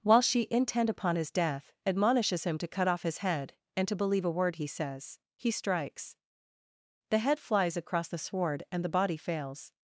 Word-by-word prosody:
While 220 +3 +9
she, 245 -2 +3
intent 235 -1 +2
upon 180 -5 0
his 160 -3 -1
death, 155 -6 -1
admonishes 200 -2 +3
him 165 -3 -1
to 170 - -5
cut 185 +2 0
off 175 -1 +1
his 165 -2 -2
head, 165 -8 -2 0.2
and 190 0 +1
to 210 - -1
believe 195 -1 +1
a 175 - +2
word 180 0 +1
he 155 -3 -4
says. 140 -2 -7 0.2
He 235 - 0
strikes: - - -3 1.0
the 220 - +5
head 290 +6 +2
flies 190 - +1
across 170 0 -2
the 170 - -6
sward 165 -2 -2
and 175 -1 -2
the 175 - -1
body 185 -1 +2
fails. 150 -4 -6
180 Hz, 195 wpm, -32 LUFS, 165-205 Hz, 1.0 s, While